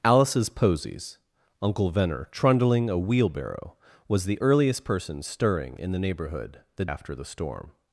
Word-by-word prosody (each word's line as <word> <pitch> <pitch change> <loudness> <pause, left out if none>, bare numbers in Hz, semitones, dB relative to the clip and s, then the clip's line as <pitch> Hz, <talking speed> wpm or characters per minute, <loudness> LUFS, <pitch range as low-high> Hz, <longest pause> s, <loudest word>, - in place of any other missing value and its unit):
Alice's 125 -1 +5
Posies 90 -12 -1 0.4
Uncle 100 -2 0
Venner, 90 -3 -1
trundling 125 -3 +4
a 90 - -1
wheelbarrow, 95 - -1 0.3
was 100 -3 0
the 100 +1 -2
earliest 135 -1 +4
person 90 -8 -4
stirring 65 -2 -2
in 90 +2 -6
the 90 - -3
neighborhood 95 -2 -6 0.2
the - - -2
after - - -8
the - - -11
storm. - - -9
105 Hz, 145 wpm, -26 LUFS, 90-125 Hz, 0.4 s, Alice's